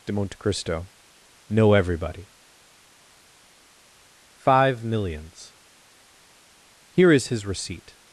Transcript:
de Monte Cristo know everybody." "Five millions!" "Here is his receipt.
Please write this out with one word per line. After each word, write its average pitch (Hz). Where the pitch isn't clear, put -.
de 104
Monte 101
Cristo 90
know 107
everybody." 90
"Five 131
millions!" 92
"Here 180
is 135
his 110
receipt. -